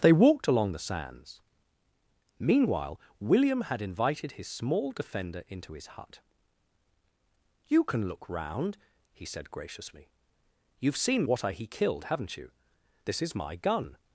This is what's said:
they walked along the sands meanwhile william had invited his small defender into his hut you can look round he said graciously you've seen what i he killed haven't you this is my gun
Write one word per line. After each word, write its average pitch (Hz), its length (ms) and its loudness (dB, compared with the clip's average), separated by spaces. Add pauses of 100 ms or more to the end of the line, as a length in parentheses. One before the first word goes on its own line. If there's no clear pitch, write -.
they 165 100 10
walked 247 360 8
along 110 240 4
the 76 80 -8
sands 67 600 -8 (960)
meanwhile 123 600 2 (200)
william 254 420 4
had 123 200 -4
invited 113 520 -2
his - 140 -12
small 170 440 -2
defender 90 560 -6
into 92 260 -12
his 73 140 -14
hut - 320 -16 (1500)
you 320 160 6
can 110 240 -2
look 85 200 -8
round 87 500 -4 (360)
he - 120 -16
said - 260 -10
graciously - 580 -14 (680)
you've 139 180 0
seen 254 280 0
what 123 180 0
i 98 100 -2
he 110 140 -8
killed - 380 -2
haven't 147 320 -6
you 65 140 -14 (540)
this - 180 -2
is - 120 -4
my 80 220 -6
gun 156 400 -2 (180)